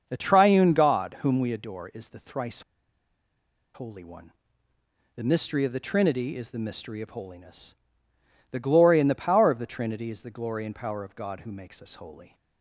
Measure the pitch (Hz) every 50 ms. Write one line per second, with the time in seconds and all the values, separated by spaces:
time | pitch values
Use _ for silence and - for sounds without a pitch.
0 | _ _ 127 - - - 196 190 196 208 202 190 190 175 156 156 151 147 123 98
1 | 92 87 - - - 139 127 131 127 120 117 107 110 113 95 90 85 92 _ 113
2 | 110 - - 113 _ - - 139 123 117 - - - _ _ _ _ _ _ _
3 | _ _ _ _ _ _ _ _ _ _ _ _ _ _ _ - 131 113 107 95
4 | 87 85 85 85 82 82 _ _ _ _ _ _ _ _ _ _ _ _ _ _
5 | _ _ _ - 113 123 160 165 - - - 143 139 131 120 131 - - - 196
6 | 202 170 127 123 123 135 165 123 117 - - 117 110 107 101 - - - 110 107
7 | 110 - - 117 98 92 90 87 87 87 - - - - _ _ _ _ _ _
8 | _ _ _ _ _ _ _ _ _ _ - 127 120 135 147 165 170 170 170 156
9 | 143 139 135 - - 175 180 214 226 170 131 113 120 - - - 120 110 110 104
10 | 117 113 110 101 - 120 107 120 117 113 110 110 110 107 104 - 123 113 107 104
11 | 101 95 _ - 107 101 98 95 - 113 101 98 92 85 - - - - - -
12 | 95 82 76 71 87 - _ _ _ _ _ _